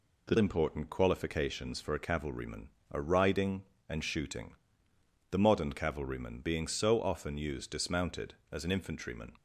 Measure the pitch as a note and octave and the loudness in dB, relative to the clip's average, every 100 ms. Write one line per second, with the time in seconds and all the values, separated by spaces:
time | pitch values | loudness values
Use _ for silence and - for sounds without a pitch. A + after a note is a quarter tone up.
0 | _ _ - F#2+ G2+ F2 D#2 D#2 D2 - | _ _ 2 4 4 2 0 0 -6 2
1 | F#2 E2+ D#2 E2 C#2 - C2 B1 - D2+ | 4 4 -2 0 -2 -2 -8 -8 -4 -4
2 | - E2 D2+ B1 A#1 G#1+ G#1 _ _ D2 | -2 -2 -2 -6 -8 -10 -14 _ _ -6
3 | D2 F2+ G2 F#2+ G2 F#2+ - _ - D#2 | 2 4 6 4 0 -2 -8 _ -6 -4
4 | - E2 C#2+ A#1 - - _ _ _ _ | -2 -4 -4 -8 -12 -18 _ _ _ _
5 | _ _ _ F#2 G#2 G2 D2 - D#2 D2 | _ _ _ 4 6 6 2 -2 -2 -2
6 | C2+ C2 A#1 A#1 E2 D#2+ D#2+ - G#2+ A2+ | -4 -6 -8 -6 -2 0 -2 0 4 4
7 | F#2+ E2 D#2 D2 D2+ C2 - D2+ - F2 | 2 -2 -4 -4 -2 -4 -6 -6 -2 0
8 | F2 - G#1+ - _ D#2 E2 F#2+ - D2 | 0 -4 -10 -12 _ -6 -2 -2 -2 -8
9 | - A1+ A#1+ - | -8 -10 -12 -16